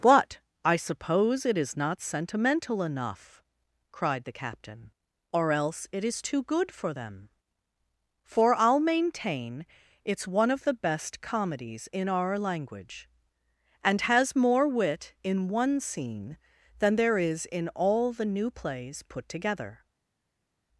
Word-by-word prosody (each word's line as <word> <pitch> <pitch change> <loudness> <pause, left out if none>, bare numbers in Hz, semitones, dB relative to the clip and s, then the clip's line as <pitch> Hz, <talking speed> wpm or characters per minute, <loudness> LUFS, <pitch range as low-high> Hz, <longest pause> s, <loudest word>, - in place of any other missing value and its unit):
"But, 265 +3 +8 0.3
I 170 +1 +6
suppose 205 - +1
it 230 -8 +2
is 145 +1 -3
not 150 +5 -2
sentimental 220 - 0
enough!" 125 - -6 0.5
cried - - -2
the - - -10
Captain, 110 +1 -11 0.4
"or 165 -2 +2
else 150 +2 -1
it 195 +2 -5
is 230 0 -2
too 280 -2 -1
good 350 +8 0
for 180 -5 -5
them; 105 -7 -12 0.9
for 230 +2 +5
I'll 235 +4 +6
maintain 175 - -1 0.4
it's 200 -2 -3
one 215 +6 +3
of 270 +1 -2
the 285 - +3
best 170 -9 -3
comedies 140 - -5
in 190 0 -3
our 185 +1 0
language, 140 - -6 0.7
and 195 +1 +4
has 245 +4 +4
more 255 +2 +5
wit 205 - -1
in 190 -1 -1
one 250 +7 +2
scene 125 - -7 0.4
than 210 0 +4
there 230 -1 +4
is 165 -2 -1
in 170 -1 -4
all 215 +9 +2
the 230 -2 -3
new 210 +3 -1
plays 135 - -8
put - - -12
together." 165 - -5
190 Hz, 140 wpm, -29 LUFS, 150-235 Hz, 0.9 s, But